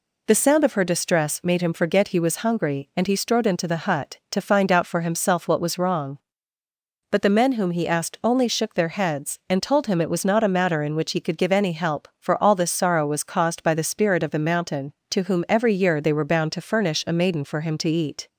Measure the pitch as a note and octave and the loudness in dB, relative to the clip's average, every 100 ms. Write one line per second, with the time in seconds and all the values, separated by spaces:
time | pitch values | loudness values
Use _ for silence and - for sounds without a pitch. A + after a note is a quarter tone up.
0 | _ _ - A3 C#4 D4+ C#4+ G#3 F3+ E3+ | _ _ 0 2 4 4 2 0 -2 -2
1 | - E3+ D3+ - F3+ F3 F3 E3+ E3+ F3+ | 0 0 0 -4 -2 -2 -2 -2 0 0
2 | G#3 F3+ E3 - A3+ A3+ D3+ C#3 C#3 - | 2 0 -2 -2 -2 -2 -2 -4 -6 -4
3 | F#3 G3 - A#3 A3+ F3 E3+ E3 - D#3+ | -2 -2 0 0 2 -2 -2 -4 -2 -2
4 | - - _ G3+ - G3+ G3 F3+ E3+ F3 | -4 -14 _ -6 2 2 4 2 2 -4
5 | E3+ E3+ - F3 - D#3+ E3+ - F3+ F3 | -2 -2 0 0 0 0 0 -2 -2 -2
6 | C#3 C#3+ _ _ _ _ _ _ _ _ | -4 -12 _ _ _ _ _ _ _ _
7 | _ G#3 G3+ G3+ C4 A#3+ F#3 E3+ E3 E3+ | _ 0 2 4 2 2 -2 0 0 -2
8 | D#3+ - A3 B3 A#3+ - A3 - E3 G#3 | -4 -4 0 2 0 0 -2 -2 -2 0
9 | F#3 C#3+ D3 - _ F#3 - C#4+ C#4+ F3 | -2 -2 -8 -12 _ -2 2 0 2 0
10 | D#3+ E3+ F#3+ G#3+ G#3+ F3+ F3+ D#3 D3 D#3 | 0 0 2 2 2 2 0 0 -2 -2
11 | D#3+ F3 - D#3+ F3+ F#3+ G3+ D#3 E3+ C#3+ | -2 -4 -4 -2 2 2 0 -2 -4 -4
12 | - _ - F3+ G#3 G3+ E3+ - F3+ E3+ | -8 _ -2 2 4 4 0 0 0 2
13 | D3 D3 - F#3+ E3 - E3+ D#3+ D#3 - | 0 -2 -4 -2 -2 0 0 0 -2 0
14 | G#3 F3 D#3+ D#3 D#3 F3 E3+ D3 C#3 _ | 2 2 0 0 0 0 -2 -6 -6 _
15 | _ G#3 F#3 F3+ - A3 A#3+ F#3+ F#3 D3+ | _ -4 0 -2 2 2 2 2 2 2
16 | D#3 D3+ D3 E3 D#3 - - A3 F#3+ D#3 | 2 0 2 0 0 -4 -2 0 0 -2
17 | - E3+ F#3 D#3+ C#3+ D#3 E3 D#3 E3 E3 | -2 0 0 0 -4 -4 -4 -2 0 0
18 | D3 - - | -2 -6 -16